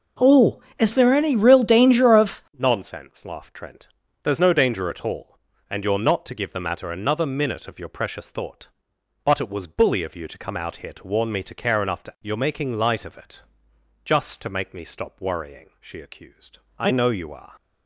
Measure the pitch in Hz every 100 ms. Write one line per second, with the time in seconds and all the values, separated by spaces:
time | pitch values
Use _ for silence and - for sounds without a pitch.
0 | _ - 254 277 180 - - - 220 262
1 | 247 277 311 240 226 262 220 233 262 240
2 | 247 220 214 - _ 131 127 110 90 80
3 | 67 - 98 80 - - 73 - - _
4 | _ _ 156 143 180 165 131 104 90 -
5 | 113 85 - _ _ _ _ 101 101 98
6 | 120 170 - 104 95 92 85 85 90 87
7 | 110 151 156 135 143 73 - - 85 -
8 | 110 - - - 87 - - _ _ _
9 | _ _ - 147 113 98 87 - 220 110
10 | 80 85 80 - - 98 85 - 87 -
11 | 92 107 113 101 - - 120 110 98 90
12 | - _ 104 107 139 - 139 113 117 110
13 | 85 - - - _ _ _ _ _ _
14 | - 151 - - 107 95 98 92 80 -
15 | 87 _ 95 87 73 69 - _ - 85
16 | 71 - 76 _ - - _ _ 113 127
17 | 123 104 78 69 - - _ _